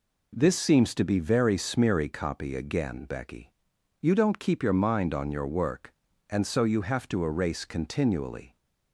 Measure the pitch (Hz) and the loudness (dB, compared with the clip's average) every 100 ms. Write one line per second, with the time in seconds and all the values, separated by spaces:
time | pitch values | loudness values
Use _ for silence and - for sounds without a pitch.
0 | _ _ _ 117 160 180 - 143 110 - | _ _ _ 2 2 2 4 6 6 2
1 | 95 98 78 120 120 95 - - 120 87 | 0 0 2 2 4 0 0 2 4 2
2 | 73 - 76 69 71 65 71 87 71 62 | -2 -4 -6 -6 -6 -6 -4 -4 -4 -8
3 | - 67 60 58 60 _ _ _ _ _ | -10 -10 -10 -16 -18 _ _ _ _ _
4 | 151 190 214 - - 165 113 92 104 110 | 0 2 2 0 -2 0 2 2 2 0
5 | 87 73 71 73 69 85 78 - - _ | 0 -2 -4 -4 -4 -2 -4 -6 -16 _
6 | _ _ _ 104 98 131 113 110 90 127 | _ _ _ -4 -2 0 0 0 -2 -6
7 | - 98 82 78 90 78 - 85 78 - | -4 -2 -2 0 -2 -4 -8 -8 -6 0
8 | 135 85 65 57 - _ _ _ _ | 0 0 -4 -10 -18 _ _ _ _